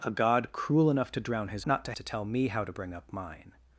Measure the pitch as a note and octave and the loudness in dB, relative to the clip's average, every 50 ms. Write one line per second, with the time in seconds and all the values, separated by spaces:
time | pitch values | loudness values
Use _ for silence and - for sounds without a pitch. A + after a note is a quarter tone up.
0 | - A#2+ G#2+ - A2+ A2+ A#2+ B2 A#2+ - - - - - D3 D#3 D#3+ D#3 C#3 C#3 | -2 -2 0 2 4 4 4 4 2 0 -6 -6 0 4 4 6 6 6 4 4
1 | B2 - - C3 A2 - A#2 A2 G#2 G2 G#2+ G2+ - D3+ C#3 - - - A2 - | 0 0 -2 -4 -2 -2 -2 -2 -2 -4 -6 -4 0 0 0 0 0 -8 -8 -8
2 | - - - A2 G#2 G#2 A2+ B2+ C3 A#2+ G#2+ A2 G2+ F#2 E2 - F#2+ F2+ F2 E2+ | -8 -6 -6 -4 -4 -2 0 0 0 0 0 -2 -4 -4 -6 -8 -8 -8 -8 -12
3 | - - - G2 F#2 E2 D#2 - - - _ - _ _ _ | -12 -10 -10 -8 -8 -8 -12 -14 -18 -20 _ -20 _ _ _